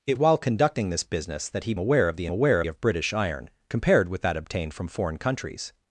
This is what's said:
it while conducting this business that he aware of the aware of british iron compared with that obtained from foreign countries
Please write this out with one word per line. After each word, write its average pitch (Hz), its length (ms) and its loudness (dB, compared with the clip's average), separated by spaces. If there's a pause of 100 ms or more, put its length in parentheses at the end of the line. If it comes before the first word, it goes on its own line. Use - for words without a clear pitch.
it 135 100 2
while 156 200 6
conducting 120 520 2
this 85 140 -2
business 78 460 -6
that 98 140 -6
he 113 140 -2
aware 101 320 2
of 80 80 -4
the 87 120 -4
aware 104 360 2
of 80 140 -8
british 90 340 0
iron 80 360 -4 (200)
compared 117 400 4
with 92 120 -4
that 85 140 0
obtained 80 380 -4
from 90 140 -6
foreign 80 300 -4
countries - 540 -6 (180)